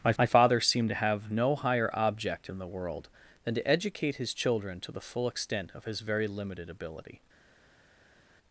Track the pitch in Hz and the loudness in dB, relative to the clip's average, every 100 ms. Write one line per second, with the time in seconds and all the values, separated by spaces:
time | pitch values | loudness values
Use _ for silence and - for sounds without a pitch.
0 | 120 110 120 120 123 120 - 123 113 98 | 2 4 6 8 8 6 2 2 0 0
1 | 107 107 107 110 127 147 131 123 113 - | 0 0 -2 0 0 0 0 2 0 2
2 | 110 107 104 85 - 95 90 92 90 80 | 0 0 -6 -6 -8 -10 -8 -6 -6 -6
3 | - - - - - 113 - 165 202 - | -10 -20 -20 -8 -4 -2 2 2 0 -2
4 | 151 135 120 - 131 113 98 90 - - | -4 -2 -8 -2 0 0 -2 -10 -10 -12
5 | - 123 123 - - 107 87 - 113 101 | -8 -4 -4 -4 -4 -4 -4 -10 -8 -8
6 | 107 107 107 101 101 90 85 82 82 78 | -2 0 0 -4 -6 -8 -10 -8 -10 -10
7 | - - _ - _ _ _ _ _ _ | -14 -20 _ -20 _ _ _ _ _ _
8 | _ - _ _ _ | _ -20 _ _ _